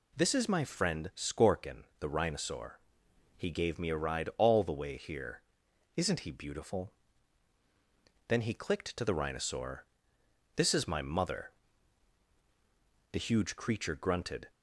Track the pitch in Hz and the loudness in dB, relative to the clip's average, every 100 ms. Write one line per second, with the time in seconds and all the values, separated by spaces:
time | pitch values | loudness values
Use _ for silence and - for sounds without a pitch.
0 | _ - 170 269 220 180 131 - 90 78 | _ 0 2 4 2 0 0 0 0 0
1 | 78 - - - 113 85 69 65 - _ | -4 -6 -6 6 8 8 -2 -12 -18 _
2 | 76 76 82 73 - 67 58 - _ _ | -2 0 0 -2 -6 -6 -8 -14 _ _
3 | _ _ _ _ 90 78 85 78 85 80 | _ _ _ _ -4 0 0 0 -2 -2
4 | 80 82 80 - 113 113 85 71 71 67 | 0 -2 -4 4 6 6 4 -2 -4 -8
5 | - 73 62 - _ _ _ _ _ - | -8 -8 -8 -12 _ _ _ _ _ -2
6 | 185 165 87 69 73 71 - 95 95 _ | 0 0 -4 -8 -8 -8 -6 -6 -6 _
7 | _ _ _ _ _ _ _ _ _ _ | _ _ _ _ _ _ _ _ _ _
8 | _ _ - 120 110 107 - 202 - - | _ _ 0 0 2 -4 -2 -2 -2 -2
9 | 110 82 71 64 - 67 64 65 - _ | 0 2 0 -2 -4 -4 -6 -8 -14 _
10 | _ _ _ _ _ - 175 156 - 78 | _ _ _ _ _ 0 2 2 0 -2
11 | 69 87 90 - - _ _ _ _ _ | 0 0 0 -2 -10 _ _ _ _ _
12 | _ _ _ _ _ _ _ _ _ _ | _ _ _ _ _ _ _ _ _ _
13 | _ 95 - 113 90 - - 110 - 73 | _ -6 2 2 2 -4 -4 -2 -4 -2
14 | 92 90 - 69 - _ | 0 0 -2 -10 -10 _